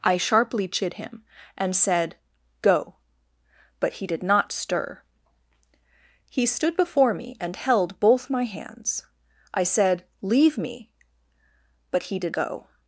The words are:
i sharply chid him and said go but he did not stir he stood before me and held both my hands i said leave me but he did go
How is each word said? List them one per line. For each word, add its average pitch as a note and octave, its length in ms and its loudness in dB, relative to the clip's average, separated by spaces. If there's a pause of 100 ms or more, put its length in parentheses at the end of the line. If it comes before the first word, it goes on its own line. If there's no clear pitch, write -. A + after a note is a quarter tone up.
i F#3 140 2
sharply A3 500 0
chid F3+ 280 -4
him - 280 -12 (320)
and F#3+ 200 -2
said E3+ 400 0 (480)
go - 320 2 (840)
but D#3+ 140 0
he F#3+ 140 -8
did E3+ 160 -6
not G3+ 280 0
stir - 520 -6 (1200)
he A#3+ 200 0
stood - 280 -2
before C#4 380 4
me E3 260 -10
and F3+ 160 -6
held G3+ 440 0
both B3 280 4
my B3+ 180 -2
hands - 580 -8 (500)
i G3 80 0
said F#3 440 2 (180)
leave C4+ 340 4
me D3+ 340 -8 (1000)
but - 180 -2
he G3 80 -4
did E3+ 180 -4
go - 340 -4 (200)